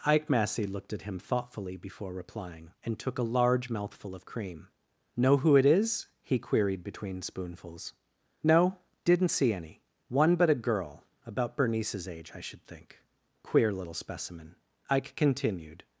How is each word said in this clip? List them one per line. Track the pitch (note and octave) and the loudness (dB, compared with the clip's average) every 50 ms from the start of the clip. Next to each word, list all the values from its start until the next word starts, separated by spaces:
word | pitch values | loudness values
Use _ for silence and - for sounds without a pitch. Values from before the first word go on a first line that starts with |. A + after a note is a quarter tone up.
| - | 4
Ike | D3 D3+ D3+ - - | 4 2 2 2 2
Massey | C#3 A#2 G#2+ G2+ - - G#2 | 2 2 2 2 0 -2 -2
looked | G2 G2 G2 - - G#2+ | -2 -4 -6 -6 -6 -8
at | F#2+ - | -6 -4
him | G#2 F#2+ F#2+ | -6 -6 -6
thoughtfully | - - B2+ B2 B2 - - A2+ G2 F#2 F#2 | -4 -2 -2 -2 -2 -6 -10 -8 -8 -8 -8
before | F#2 - G2 - - G#2 F#2 | -10 -12 -14 -10 -10 -8 -8
replying | F2+ F#2 F2 - - A2 F#2 F2+ E2 E2 D#2+ E2 _ _ - | -8 -8 -10 -10 -10 -10 -10 -8 -12 -14 -16 -18 _ _ -6
and | A#2+ A2 | -6 -6
took | - - C3 B2 C3 | -4 -4 -6 -2 -2
a | A#2+ A2+ A#2+ | -4 0 2
large | B2+ B2 B2 B2+ B2+ B2+ B2 | 2 4 4 4 2 0 -4
mouthful | A#2 G#2 G2+ G#2 - - - G2 F#2 | -4 -4 -4 -6 -8 -12 -12 -10 -10
of | F#2 - | -10 -12
cream. | - - A#2+ G#2 F#2+ E2+ D#2 D2+ _ _ _ _ _ _ _ _ _ _ | -8 -8 -6 -6 -6 -8 -12 -16 _ _ _ _ _ _ _ _ _ _
"Know | B2 B2 C3 C#3+ | 2 4 4 4
who | C3+ C3+ D#3+ C#3+ | 6 6 6 6
it | C#3 B2+ | 8 8
is?" | C#3+ D#3+ F#3+ A3 A3 - - - _ _ _ _ | 8 6 4 2 0 -4 -8 -10 _ _ _ _
he | - C3+ A#2+ | 0 0 0
queried | - - C3+ A2+ G#2 G2 F#2+ F#2 F2 | 0 0 2 2 2 2 0 -2 -6
between | G2+ F#2 - G#2+ F#2+ F#2 F#2 | -10 -8 -6 -6 -6 -6 -6
spoonfuls. | F2 - _ F#2+ F2+ F2 F2 - - E2+ E2+ E2+ - - _ _ _ _ _ _ _ _ _ _ | -8 -8 _ -6 -6 -6 -8 -12 -12 -14 -12 -12 -12 -14 _ _ _ _ _ _ _ _ _ _
"No, | - D#3 D#3+ E3 F3+ F#3 G3 - _ _ _ _ _ | 2 4 6 6 6 4 0 -6 _ _ _ _ _
did | F3 F3+ E3+ F#3 | 2 4 4 4
n't | E3+ | 0
see | - - C#3+ A#2+ G2+ | 2 2 2 2 2
any | F2+ E2 D#2 - _ _ _ _ _ _ | -2 -6 -10 -14 _ _ _ _ _ _
one | _ A#2+ C3+ D3+ E3 F3 | _ 2 2 4 4 4
but | E3 F3 D#3+ | 4 4 2
a | D3 | 2
girl, | B2+ G#2+ A#2+ A2+ G2 E2+ D2 D2 - _ _ _ _ _ | 2 2 0 0 0 -2 -6 -10 -16 _ _ _ _ _
about | A#2 G2+ B2+ A#2+ A#2 - | -8 -4 -4 -4 -4 0
Bernice's | - C3+ A#2 A2+ A2+ G#2+ - - G2 E2+ | 0 0 2 2 0 -2 -4 -6 -6 -8
age, | F#2 E2+ E2 D#2+ - - | -8 -10 -10 -12 -12 -14
I | F2+ | -12
should | - - - F2 _ | -12 -12 -14 -16 _
think. | - F2 D#2+ D#2 _ - _ _ _ _ _ _ _ _ _ - | -16 -16 -16 -16 _ -20 _ _ _ _ _ _ _ _ _ -10
Queer | - - C#3+ A#2 G#2+ | 2 2 4 4 4
little | G2+ F#2 F#2 E2+ E2 | 0 -2 -6 -8 -8
specimen!" | - - - F2+ D#2 - - F2+ E2 D#2+ D#2 F2+ _ _ _ _ _ _ - | -10 -8 -8 -8 -8 -8 -10 -12 -14 -14 -16 -20 _ _ _ _ _ _ -2
Ike | C#3 C#3 C3+ - _ | -2 -2 -2 -4 _
continued | - D3+ D3 C3 - - A2+ G2 F2 D#2 D#2 D#2+ F2+ - _ _ _ | 2 2 2 2 2 -2 -2 -2 -4 -8 -12 -16 -18 -20 _ _ _